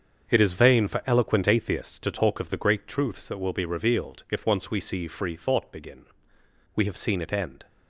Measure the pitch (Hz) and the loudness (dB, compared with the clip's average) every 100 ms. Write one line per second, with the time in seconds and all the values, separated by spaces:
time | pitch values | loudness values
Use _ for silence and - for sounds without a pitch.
0 | _ _ _ 113 104 87 123 123 101 - | _ _ _ 4 4 6 6 6 2 -2
1 | - 123 110 104 98 117 - 78 - - | 2 2 4 2 4 2 2 -4 -4 -6
2 | 101 - 107 - 92 92 104 104 - - | -6 0 0 0 -6 0 0 0 -2 -2
3 | 139 - - 98 95 90 87 85 113 113 | -2 -4 -8 -4 -2 -2 -4 0 2 0
4 | 71 - - 104 - 101 - 104 - 95 | -2 -14 -8 -4 0 0 0 -4 -4 -4
5 | 82 - 92 82 - 127 - 82 76 64 | -6 -4 -4 -2 0 -2 -2 -14 -14 -18
6 | - _ _ _ _ _ _ - 101 - | -20 _ _ _ _ _ _ -2 -2 -2
7 | - 95 82 101 80 67 - _ | -2 -2 -2 -4 -4 -10 -20 _